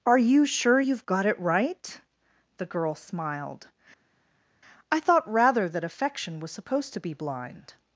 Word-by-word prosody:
"Are 245 0 +6
you 265 +4 +5
sure 265 -2 +4
you've 270 -3 -1
got 195 +2 0
it 210 - +2
right?" 185 - -1 0.6
the 185 - -7
girl 165 -3 -3
smiled. 150 -5 -8 1.2
"I 310 - +3
thought 320 -8 +3
rather 230 -4 +4
that 170 0 -5
affection 175 - -5
was 160 -1 -10
supposed 270 +9 -5
to 210 - -7
be 170 -3 -7
blind." 135 -5 -10
210 Hz, 150 wpm, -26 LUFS, 165-270 Hz, 1.2 s, Are